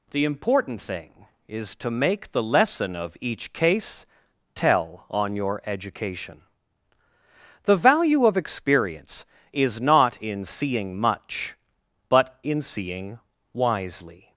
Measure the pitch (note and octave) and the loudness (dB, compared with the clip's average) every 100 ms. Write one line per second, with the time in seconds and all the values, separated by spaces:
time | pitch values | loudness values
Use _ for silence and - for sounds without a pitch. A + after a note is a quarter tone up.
0 | _ C#3+ D3 D3 - C4+ - A2+ - F2+ | _ -2 -2 -2 0 0 0 -10 -8 -8
1 | D#2+ _ G2 _ - A2 G#2+ - B2 A#2 | -10 _ -20 _ -12 -10 -8 -6 -6 0
2 | D3 G3+ - C3 A2 C3+ - - G2 F2 | 0 -2 -4 -4 2 2 2 -2 -6 -4
3 | E2+ - B2 A2 - - E3 G#3 - - | -8 -8 -8 -8 -10 -2 0 0 -4 -14
4 | - _ _ _ _ - D#3+ G2 E2 E2+ | -18 _ _ _ _ -2 2 2 0 -14
5 | _ G#2 G2+ G2+ G2 G2+ - G2+ F#2+ - | _ -2 -2 -2 -4 -4 -6 -8 -8 -6
6 | G#2 F2+ - D#2 _ _ _ _ _ _ | -6 -6 -12 -18 _ _ _ _ _ _
7 | _ _ _ _ - _ - G3 A#3 D4+ | _ _ _ _ -20 _ 2 6 6 6
8 | E4+ D4 A#3+ F#3 - - - C#3 G2 D#2 | 4 4 4 2 -4 -6 2 2 2 -6
9 | - - - _ _ C#3 C3+ A2 B2+ D#3 | -12 -16 -16 _ _ 0 0 0 4 6
10 | B2 - A2 G2+ F#2+ - C#3+ A#2+ G2 F#2 | 6 0 -8 -6 -8 -6 -2 -2 -4 -2
11 | A#2 G2+ - - - - _ _ _ _ | 0 -2 -8 -10 -10 -14 _ _ _ _
12 | _ C3 B2+ _ D3+ D3+ C#3 - F2+ F#2 | _ 4 4 _ -4 -4 -4 -8 -6 -8
13 | G2 A#2 _ _ _ A#2+ B2 G#2+ F#2 - | -10 -14 _ _ _ -2 0 0 -4 -10
14 | E2+ F2 _ | -18 -20 _